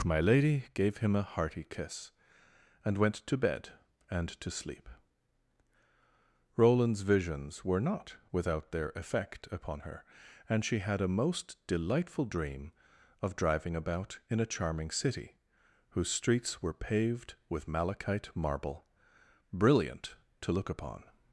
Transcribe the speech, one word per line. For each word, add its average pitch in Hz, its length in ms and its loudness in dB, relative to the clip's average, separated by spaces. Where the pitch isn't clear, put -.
My 80 140 4
lady 139 540 4
gave 101 240 2
him 104 180 2
a 101 60 2
hearty 85 420 -4
kiss, - 480 -10
and 104 140 0
went 104 180 4
to 139 100 2
bed 87 360 -2
and 87 200 -2
to - 100 -6
sleep. - 400 -10
Roland's 117 440 6
visions 85 640 2
were 92 180 2
not - 360 -4
without 85 400 -2
their 80 200 -4
effect - 600 -6
upon 76 300 -6
her, - 240 -12
and 110 160 2
she 113 140 -2
had 98 220 -2
a 92 80 2
most 117 480 -2
delightful 110 600 -2
dream 73 460 -6
of 98 140 -4
driving 82 380 2
about 85 460 -4
in 113 80 0
a 113 80 0
charming 80 440 -4
city, - 440 -4
whose - 200 0
streets - 520 0
were 80 120 -2
paved 117 600 -2
with 78 200 -4
malachite 92 680 -2
marble, 73 500 -4
brilliant 95 600 4
to - 120 -2
look 92 160 0
upon. - 360 -10